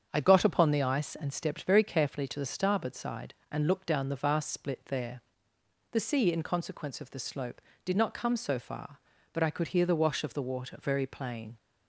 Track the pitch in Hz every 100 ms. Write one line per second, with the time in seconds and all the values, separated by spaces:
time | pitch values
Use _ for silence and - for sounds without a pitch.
0 | _ 156 143 190 190 - 156 147 131 139
1 | 147 - 143 - 151 - - 202 208 170
2 | 147 - 135 - 139 - 196 202 143 -
3 | 135 117 127 - _ 151 151 190 - 147
4 | 135 139 143 151 - - - 135 - 131
5 | 120 123 _ _ _ _ _ _ _ 226
6 | - 285 202 165 151 175 - - 147 -
7 | 127 131 - 143 123 - _ _ - 180
8 | 220 - 240 240 - 127 - 120 - 143
9 | _ _ _ 165 160 - 165 180 175 165
10 | 156 - 143 - 127 127 127 - 147 139
11 | 131 - 127 117 110 113 _ _